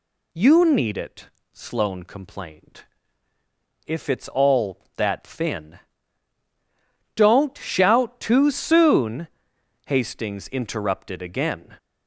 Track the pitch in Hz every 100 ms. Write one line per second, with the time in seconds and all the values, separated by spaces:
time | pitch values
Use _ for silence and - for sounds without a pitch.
0 | _ _ _ 160 226 330 339 254 113 98
1 | 85 - - _ _ - - 120 104 92
2 | 90 95 92 - 85 76 _ - _ _
3 | _ _ _ _ _ _ _ _ - 156
4 | - 123 - 131 139 135 101 90 _ -
5 | 107 90 - - 165 90 78 90 _ _
6 | _ _ _ _ _ _ _ _ _ _
7 | _ - 208 247 294 - - - 185 240
8 | 247 _ - 254 294 277 - 330 330 196
9 | 110 120 170 _ _ _ _ _ - 139
10 | 117 - 107 101 - 131 117 110 104 92
11 | - 90 90 107 156 87 - - _ _